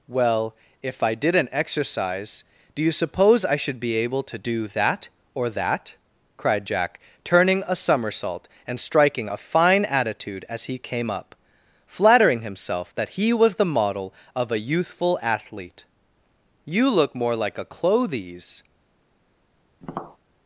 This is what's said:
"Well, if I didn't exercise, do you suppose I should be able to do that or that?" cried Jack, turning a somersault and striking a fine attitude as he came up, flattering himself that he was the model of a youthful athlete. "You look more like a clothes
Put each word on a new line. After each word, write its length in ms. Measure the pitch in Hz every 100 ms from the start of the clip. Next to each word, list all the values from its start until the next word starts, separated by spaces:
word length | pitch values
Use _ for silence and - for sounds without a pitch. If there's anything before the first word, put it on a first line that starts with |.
| -
"Well, 480 | 127 120 113 113 _ _ _
if 220 | 131 -
I 100 | 113
didn't 360 | 113 151 175 131
exercise, 920 | 139 160 - 139 - 92 95 104 - - _ _
do 80 | -
you 100 | 156
suppose 540 | - 160 - 202 233
I 100 | -
should 240 | 147 - 127
be 160 | 117
able 280 | 113 120 135
to 160 | 131 110
do 280 | 120 117 107
that 420 | 107 107 185 - _ _
or 140 | - 120
that?" 480 | 104 92 151 - - _ _ _ -
cried 300 | 131 107 98
Jack, 340 | 98 87 - _ _
turning 400 | - 175 185 190 190
a 100 | 180
somersault 720 | - 139 110 - 101 87 - _ -
and 120 | 123
striking 480 | - 156 147 - 107
a 100 | 104
fine 460 | - 160 170 196 196
attitude 600 | 139 113 104 - 95 -
as 180 | 113 -
he 120 | 127
came 320 | - 123 117
up, 240 | 95 - - _ _ _ _ _
flattering 540 | - 208 240 196 120
himself 520 | 107 95 - 90 87
that 240 | - 107 -
he 160 | 220
was 220 | 233 220 190
the 100 | 185
model 480 | 135 104 98 95 - - 127
of 160 | 120
a 80 | 113
youthful 580 | 113 165 180 - 175 180
athlete. 680 | 117 110 - 104 90 - - _ _ _ _ _ _ _
"You 280 | - 185 269
look 240 | 202 143 127
more 200 | 120 117
like 220 | 104 -
a 80 | 95
clothes 960 | - 170 220 240 127 90 87 - - _ _ _ _ _ _ _ _ _ _ _ _ - - - _ _ _